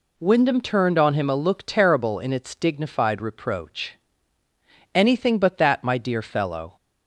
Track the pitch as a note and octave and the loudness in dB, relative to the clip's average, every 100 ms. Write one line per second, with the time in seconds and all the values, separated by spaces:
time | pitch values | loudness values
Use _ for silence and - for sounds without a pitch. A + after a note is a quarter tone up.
0 | _ _ E3+ A#3+ B3 B3 - G#3 F#3 E3 | _ _ 0 2 2 0 -2 0 2 4
1 | D3+ D3 C#3+ C3+ D#3+ G3 - - F#3+ C#3+ | 2 2 0 0 -2 -4 -4 2 4 4
2 | A2+ G2+ B2+ C3 - - E3 D3 D3+ - | 0 -4 -4 -6 -8 -4 -4 -2 -8 -2
3 | A2+ G#2+ A2+ - - F#2+ D#2+ - - - | -2 -2 -6 -8 -6 -6 -8 -12 -12 -14
4 | _ _ _ _ _ _ _ _ _ F3+ | _ _ _ _ _ _ _ _ _ 2
5 | G#3+ B3 B3 A3 F#3 - D3+ C#3 B2 B2+ | 2 2 0 2 0 2 2 2 -2 -2
6 | A#2 A2+ - A2+ F#2+ E2 E2 _ _ _ | -2 -6 -4 -4 -4 -6 -12 _ _ _